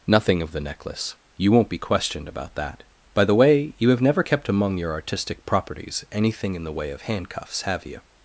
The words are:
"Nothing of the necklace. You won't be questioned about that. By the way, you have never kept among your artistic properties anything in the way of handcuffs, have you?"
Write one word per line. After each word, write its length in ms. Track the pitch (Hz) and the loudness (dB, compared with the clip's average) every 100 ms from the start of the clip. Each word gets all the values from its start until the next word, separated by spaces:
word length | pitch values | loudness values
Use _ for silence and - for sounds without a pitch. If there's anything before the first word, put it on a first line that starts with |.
| - | 4
"Nothing 340 | 107 107 90 | 2 4 0
of 100 | 82 | 0
the 100 | 78 | -6
necklace. 540 | 71 - - - - - _ - | -8 -10 -12 -10 -12 -12 _ 0
You 140 | 95 | 6
won't 180 | 117 104 | 6 4
be 80 | 85 | -4
questioned 500 | - 101 - 76 73 | -2 -2 0 -8 -10
about 280 | - 69 | -10 -10
that. 300 | - 73 - - _ _ | -8 -8 -10 -20 _ _
By 100 | - | 0
the 100 | 101 | 4
way, 400 | 104 139 147 151 - | 6 6 6 0 0
you 120 | 117 | 2
have 100 | 123 | 4
never 220 | 131 - | 4 2
kept 280 | - 143 - | 0 -2 0
among 300 | 101 101 92 | 0 0 -2
your 140 | 85 | -4
artistic 540 | 80 - 95 - - - | -6 -6 -6 -6 -10 -2
properties 580 | 98 - - - - - | -2 -2 -12 -10 -12 -8
anything 440 | 104 110 107 101 90 | 0 0 0 -6 -6
in 80 | |
the 80 | 80 | -6
way 180 | 76 76 | -6 -6
of 140 | 69 | -8
handcuffs, 600 | - 104 82 - - - | -6 -6 -6 -12 -10 -8
have 240 | - 90 - | -4 -6 -8
you?" 160 | - _ _ | -16 _ _